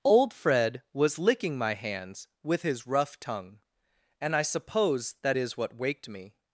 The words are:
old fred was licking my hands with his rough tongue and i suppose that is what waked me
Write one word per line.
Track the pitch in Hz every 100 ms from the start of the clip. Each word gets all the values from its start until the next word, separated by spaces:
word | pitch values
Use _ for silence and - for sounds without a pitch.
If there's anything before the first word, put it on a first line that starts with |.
old | 185 220 262
fred | - 165 127 113 123 _
was | 135 151 156
licking | 190 240 185 135
my | 110
hands | 104 110 98 92 98 - _
with | 147 170
his | 170 123 123
rough | 135 143 -
tongue | - 107 92 104 _ _ _ _ _ _
and | 151
i | 156
suppose | 151 160 - 220 202 131 113 -
that | 139 131
is | 123 -
what | 113 113
waked | 131 147 -
me | 101 95 _ _